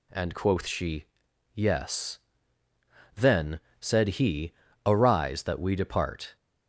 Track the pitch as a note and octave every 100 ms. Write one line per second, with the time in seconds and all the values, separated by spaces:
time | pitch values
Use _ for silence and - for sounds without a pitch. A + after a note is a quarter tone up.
0 | _ F#2+ F2+ - G#2 F2+ - - F2 D#2
1 | - _ _ _ _ - G#2 D2 - -
2 | - - _ _ _ _ _ _ _ -
3 | - - C3 G2 D2+ D#2+ _ _ - A2
4 | G2+ - B2 D2 D#2 _ _ _ - G#2
5 | B2 F#2 C#2 C#2 - D#2 F2+ F#2+ F#2+ G2
6 | C#2 - - _ _ _